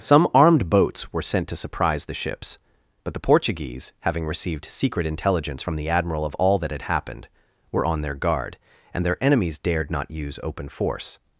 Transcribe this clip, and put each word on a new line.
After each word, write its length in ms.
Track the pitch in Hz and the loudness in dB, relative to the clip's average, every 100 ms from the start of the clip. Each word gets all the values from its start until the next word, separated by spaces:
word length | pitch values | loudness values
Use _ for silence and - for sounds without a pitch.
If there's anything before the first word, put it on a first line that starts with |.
Some 260 | - 147 175 | 6 6 6
armed 340 | 131 160 156 87 | 6 8 6 4
boats 460 | 101 80 - - | 4 4 0 -6
were 80 | 82 | -6
sent 260 | - 98 85 | 0 0 0
to 60 | |
surprise 500 | 82 78 - 85 76 | -4 -6 0 0 0
the 100 | - | -4
ships, 420 | 76 - - - - _ _ _ _ | -6 -6 -6 -10 -12 _ _ _ _
but 100 | - | -10
the 60 | 80 | -6
Portuguese, 760 | - 160 - 82 69 64 - _ | 4 4 4 -4 -6 -8 -12 _
having 260 | 90 82 | -4 -2
received 400 | 78 82 90 78 | -2 -2 -4 -4
secret 400 | - - 131 - | -6 -2 -2 0
intelligence 560 | 80 78 98 90 76 67 | -2 0 0 0 -2 -6
from 160 | - | -4
the 140 | 80 76 | -4 0
admiral 360 | 85 85 78 | 0 0 -2
of 120 | 76 | -4
all 240 | - 92 98 | 0 2 2
that 120 | 82 | 0
had 120 | 73 | -6
happened, 460 | - 80 - 58 - _ _ _ _ | -2 -4 -4 -14 -16 _ _ _ _
were 140 | - 73 | -2 0
on 160 | 80 | 0
their 120 | 73 | -2
guard, 440 | 69 85 76 53 - _ _ _ | -2 0 0 -4 -12 _ _ _
and 140 | 87 87 | -2 0
their 100 | - | 2
enemies 360 | 135 135 87 76 | 4 4 2 -2
dared 320 | 90 82 73 | -2 -2 -2
not 200 | 80 - | -4 -6
use 280 | 78 71 71 | -6 -6 -6
open 260 | 80 78 71 | -8 -8 -12
force. 500 | - 92 52 - - _ | -4 -4 -2 -8 -10 _